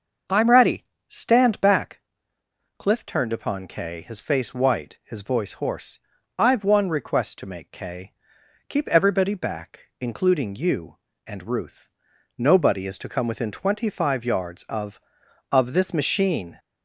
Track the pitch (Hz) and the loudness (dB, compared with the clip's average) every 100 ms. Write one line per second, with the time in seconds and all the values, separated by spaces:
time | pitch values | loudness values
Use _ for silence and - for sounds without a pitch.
0 | _ _ _ 196 226 247 214 104 _ _ | _ _ _ 2 6 6 6 2 _ _
1 | _ - - 240 254 - 196 175 92 - | _ -10 4 6 6 4 2 2 -2 -16
2 | _ _ _ _ _ _ _ _ 190 226 | _ _ _ _ _ _ _ _ 0 0
3 | - 165 117 113 120 98 95 - 85 85 | -2 -4 -2 -2 -4 -6 -8 -8 -8 -8
4 | - 113 - 139 120 127 131 98 73 - | -6 -8 -2 -2 -2 0 2 2 -4 -20
5 | _ 107 101 127 101 - 139 87 - - | _ -10 -2 -2 -2 -4 -6 -6 -10 -16
6 | _ _ _ - 226 254 196 208 196 156 | _ _ _ 0 2 2 2 2 2 -2
7 | - 139 110 - 98 90 - - 92 90 | 0 0 0 -8 -10 -10 -12 -10 -10 -10
8 | 92 _ _ _ _ _ _ 277 - 170 | -14 _ _ _ _ _ _ -4 2 2
9 | 190 185 190 208 104 82 82 - _ _ | 2 0 -2 -2 -6 -6 -12 -20 _ _
10 | 123 113 185 170 107 101 175 113 78 _ | -8 0 2 2 -2 -2 -2 -2 -6 _
11 | _ _ - 101 92 120 82 - _ _ | _ _ -12 -10 -4 -4 -6 -16 _ _
12 | _ _ _ - 123 180 139 95 95 - | _ _ _ -2 4 6 4 2 -4 -6
13 | 110 - 120 110 110 - 190 202 220 - | -6 -2 -2 -2 -4 -2 -4 -2 -4 -2
14 | 156 135 117 101 90 87 - 113 104 - | -2 -2 0 -2 -2 -10 -8 -6 -6 -10
15 | _ _ _ _ _ 135 123 151 185 160 | _ _ _ _ _ 0 2 0 0 0
16 | - - 196 139 87 - _ _ | 0 0 0 0 -6 -14 _ _